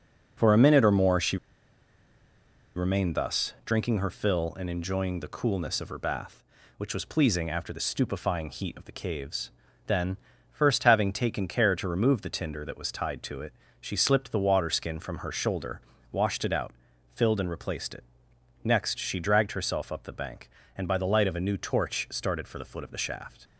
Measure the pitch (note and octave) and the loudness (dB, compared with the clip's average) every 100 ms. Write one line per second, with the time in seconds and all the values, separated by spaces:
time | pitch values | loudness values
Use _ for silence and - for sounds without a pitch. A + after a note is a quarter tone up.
0 | _ _ _ - A2+ G#2+ C#3 D3 A2+ G2 | _ _ _ 2 6 8 8 8 6 6
1 | F#2+ F2+ - F#2+ _ _ _ _ _ _ | 4 4 0 -4 _ _ _ _ _ _
2 | _ _ _ _ _ _ _ F2+ F2+ G2 | _ _ _ _ _ _ _ -2 2 2
3 | F#2 D2 C2+ - - - - A2+ A2+ G#2+ | 2 0 -2 -4 -6 -8 0 0 2 0
4 | F#2+ - G#2 F2+ E2 D#2+ F2+ F2 F2 F#2+ | 0 0 0 2 0 -4 -4 -4 -2 -2
5 | F#2+ F2+ - - A#2 G2 D#2+ - E2 D2 | 0 -2 -6 -4 -2 0 -2 -6 -8 -6
6 | D#2+ C2+ - - _ _ - _ G#2 G2 | -4 -4 -8 -18 _ _ -20 _ -6 -6
7 | - - C3+ F2 E2 E2+ E2+ D#2+ - - | -4 2 2 2 -2 -4 -6 -8 -6 -2
8 | B2 F#2+ G2 F2 D#2 - F#2+ - - - | -2 0 -2 -2 -6 -6 -8 -8 -16 -10
9 | F#2+ D#2 C#2 - - _ _ _ - F#2+ | -6 -6 -6 -8 -10 _ _ _ -2 0
10 | F2+ F#2+ _ _ _ - D3 - B2+ A2 | 0 -4 _ _ _ 2 2 4 6 6
11 | G2 - A#2+ - F#2 - G#2+ F2+ F#2+ F2 | 4 0 -2 0 -4 2 2 2 -2 2
12 | A#2+ B2 E2+ - E2 D#2 D2+ - - - | 2 2 -2 -6 -6 -6 -8 -8 -10 -6
13 | D#2+ C#2+ - C#2 D2+ _ _ _ - G2+ | -6 -6 -8 -8 -10 _ _ _ -8 -2
14 | - C3+ - G#2 G2 F#2+ E2 - E2+ D#2+ | 2 2 2 0 4 4 2 -2 -4 -6
15 | - E2 D#2+ - A#2 F2+ C#2+ - - - | -6 -6 -6 -4 -2 -2 -6 -10 -16 -20
16 | - F#2+ G#2 - G2 E2 A#1+ - _ _ | -8 -2 0 0 -2 -2 -4 -14 _ _
17 | _ - A2+ G#2+ F2+ E2 - D#2+ - - | _ 0 2 2 -2 -4 -4 -6 -8 -14
18 | - _ _ _ _ _ A2+ A2+ - - | -18 _ _ _ _ _ 0 2 0 -6
19 | - F#2 F2+ G#2 G#2+ G2 - D#2+ - - | -4 -4 2 2 2 -4 -4 -4 -4 -8
20 | - - C2+ A#1 - - - - F#2 F#2+ | -8 -8 -10 -10 -20 -20 -16 -8 -2 0
21 | F#2 G#2+ G2 E2+ F#2+ G2 - A#2+ E2+ - | 2 4 2 2 -2 -2 0 0 0 -4
22 | - - G2+ E2 D2 C#2+ C2 E2 C#2+ - | -8 -6 -4 -4 -6 -10 -10 -10 -10 -8
23 | - A1 - - - | -6 -8 -12 -18 -20